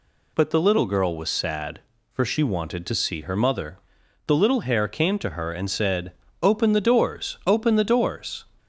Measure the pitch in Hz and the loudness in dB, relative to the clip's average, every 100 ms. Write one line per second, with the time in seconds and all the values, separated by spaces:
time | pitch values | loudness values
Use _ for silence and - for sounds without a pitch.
0 | _ _ _ - 151 147 185 208 110 98 | _ _ _ 0 2 2 4 2 2 2
1 | 92 82 80 - 82 76 76 78 _ _ | 2 -2 -4 -4 -4 -4 -6 -10 _ _
2 | _ - 120 - 139 90 82 90 87 117 | _ -4 -2 0 0 0 -2 -6 -4 -4
3 | - 82 76 98 127 123 76 90 _ _ | -4 -6 -4 0 0 0 -8 -12 _ _
4 | _ _ - 151 214 262 127 113 104 - | _ _ 0 2 4 2 0 0 0 0
5 | 170 202 98 80 82 85 98 - 101 90 | -2 0 -4 -4 -4 -4 -4 -2 0 0
6 | 90 - _ _ 190 214 220 208 214 247 | -4 -14 _ _ 0 2 2 2 4 2
7 | 113 - - - - 220 226 214 214 247 | 2 -2 -12 -4 0 2 2 2 2 2
8 | 156 76 - - - _ | 0 -4 -10 -12 -16 _